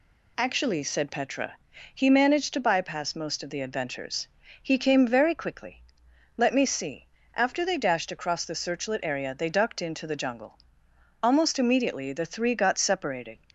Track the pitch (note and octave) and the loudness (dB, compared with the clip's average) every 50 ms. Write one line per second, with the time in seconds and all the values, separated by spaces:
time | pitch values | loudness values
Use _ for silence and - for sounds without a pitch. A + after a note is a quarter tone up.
0 | _ _ _ _ _ _ _ - A#3 B3+ - - D4+ C4 F#3 D3+ C#3+ - - D#3+ | _ _ _ _ _ _ _ -2 -2 -2 0 -2 0 0 0 -2 -2 -2 -2 -2
1 | D3 D3 - D3+ C#3 - - C3 A2+ - - _ _ _ - - - - _ - | -2 -2 -4 -6 -6 -6 -6 -8 -8 -8 -8 _ _ _ -20 -20 -20 -20 _ 2
2 | C4 C4+ C4+ C4+ C#4 C#4 D4 D4+ C4+ - - D4 B3 A#3 G3 F#3 F#3 - D#3+ D3+ | 6 6 8 8 8 6 4 4 2 -2 -4 0 2 2 2 2 0 -2 -6 -6
3 | D3 - - D#3+ D#3 D3+ - - - C#3 D3+ C#3+ C3+ C3 C3 C3+ B2+ B2 - - | -6 -6 -6 -6 -6 -6 -6 -8 -8 -8 -6 -6 -6 -4 -4 -6 -6 -6 -8 -12
4 | - - - - - _ _ _ - - - - _ - C4+ B3+ - C4+ C4+ C4 | -10 -8 -8 -8 -8 _ _ _ -20 -20 -20 -16 _ 0 0 2 4 4 6 6
5 | C4 A3+ A#3+ B3+ D4 E4 E4 - - F3+ - - - F#2 - - - - _ _ | 6 6 4 4 4 2 2 -2 -6 -8 -8 -8 -16 -16 -18 -18 -20 -20 _ _
6 | _ - _ _ _ _ _ - A#3 A3 G3 C4+ C#4 - - - F#3+ D3+ A#2+ - | _ -20 _ _ _ _ _ 2 2 4 4 4 2 2 0 -4 -6 -8 -10 -12
7 | _ _ _ _ _ _ _ - A#3+ B3+ - E4+ F4 F#4 F4+ D4 B3 F#3+ E3 D#3+ | _ _ _ _ _ _ _ -2 -2 0 0 -2 -2 0 0 2 2 2 2 2
8 | - - F3+ - - F3+ F3 E3 - - E3 - - F3+ F3 E3+ - G#3+ G#3+ - | 0 -8 -10 -6 -2 -2 -2 -2 -4 -6 -6 -6 -4 -4 -4 -4 -4 -4 -4 -4
9 | - D#3+ C#3+ C#3 C#3 C3+ C3 C3+ E3 D#3+ D#3+ G3 A3 A3+ - - F3+ E3 D#3+ - | -2 -4 -4 -2 -4 -6 -4 -4 -4 0 2 0 0 0 -2 -8 -6 -6 -6 -8
10 | - D#3 D3+ C#3+ D3 C3 A#2+ A2+ A2 G#2 _ _ _ _ _ _ _ _ _ _ | -6 -6 -6 -4 -4 -6 -6 -8 -14 -18 _ _ _ _ _ _ _ _ _ _
11 | _ _ _ _ - A#3 C4+ D4+ E4 D4 - - B3 A#3 B3+ C4 B3 F#3+ - C3+ | _ _ _ _ 2 4 4 4 4 2 2 2 2 4 4 2 2 0 -4 -4
12 | C3+ C3+ C#3 D#3+ E3 - - A3 A3+ A#3+ B3 A3 G3+ F#3 - - - - G3 F#3 | -8 -6 -4 -4 -6 -6 -4 -2 -2 -2 0 2 2 2 2 0 0 0 0 0
13 | - D3+ C3 B2+ A#2+ A2 A2+ _ _ _ | -2 -6 -6 -6 -10 -14 -16 _ _ _